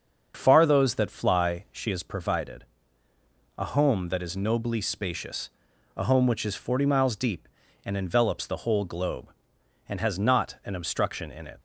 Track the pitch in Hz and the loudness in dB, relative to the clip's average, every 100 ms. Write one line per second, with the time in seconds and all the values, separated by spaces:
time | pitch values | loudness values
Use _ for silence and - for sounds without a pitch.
0 | _ _ _ - 127 147 160 143 135 - | _ _ _ 0 6 8 8 6 4 0
1 | 104 - 113 90 87 87 - - - 90 | -4 0 2 4 2 -2 -8 -8 -4 -4
2 | - 95 87 85 73 60 - _ _ _ | -4 -6 -2 -2 -4 -12 -18 _ _ _
3 | _ _ _ _ _ - 92 135 147 101 | _ _ _ _ _ -8 -4 2 2 2
4 | 87 90 87 95 101 117 117 117 - - | 0 -4 -4 -4 0 0 0 -2 -4 -6
5 | 95 80 - - - _ _ _ _ - | -6 -6 -8 -10 -12 _ _ _ _ -4
6 | 98 131 127 113 107 - - 127 143 135 | 2 4 4 2 -2 -4 -4 0 2 2
7 | 135 107 123 85 _ _ _ _ - 98 | 0 0 -4 -4 _ _ _ _ -6 -4
8 | 92 120 113 87 - 90 117 107 98 85 | 0 2 2 -2 -6 -4 0 0 -2 -4
9 | 90 67 - _ _ _ _ _ - 98 | -4 -4 -10 _ _ _ _ _ -8 -2
10 | 110 90 110 123 - - - 92 85 - | -2 0 2 2 0 -8 -8 -8 -6 -2
11 | 101 - 80 69 78 - | -2 -2 -10 -10 -14 -14